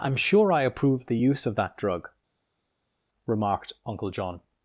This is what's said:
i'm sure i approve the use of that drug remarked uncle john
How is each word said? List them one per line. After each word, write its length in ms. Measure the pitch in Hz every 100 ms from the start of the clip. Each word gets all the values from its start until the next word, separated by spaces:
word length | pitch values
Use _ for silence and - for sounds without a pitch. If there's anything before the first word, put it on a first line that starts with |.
i'm 120 | 139
sure 360 | 135 - 202 208
i 120 | 160
approve 420 | 131 - 139 131
the 120 | -
use 300 | 117 127 139
of 100 | 123 104
that 180 | 98
drug 340 | - 101 87 - _ _ _ _ _ _ _ _ _ _ _ -
remarked 460 | 110 104 95 - - -
uncle 240 | 101 101
john 280 | 90 92 87 _ _